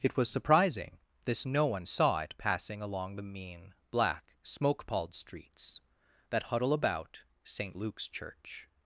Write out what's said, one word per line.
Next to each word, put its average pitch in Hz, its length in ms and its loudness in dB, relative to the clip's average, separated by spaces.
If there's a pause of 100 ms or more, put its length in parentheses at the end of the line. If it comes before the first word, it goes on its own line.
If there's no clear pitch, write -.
It - 160 0
was 127 120 2
surprising 151 680 4 (280)
this 117 200 0
no 139 220 2
one 95 180 -2
saw 117 360 4
it 78 180 -8
passing 104 420 0
along 101 340 -4
the 101 60 -6
mean, 95 540 -10 (160)
black, 104 500 0
smoke - 460 0
palled 92 260 -2
streets - 680 -8 (520)
that 113 120 0
huddle 123 300 2
about 104 480 -2 (220)
Saint 95 320 -2
Luke's 104 320 -4
Church. - 600 -12 (180)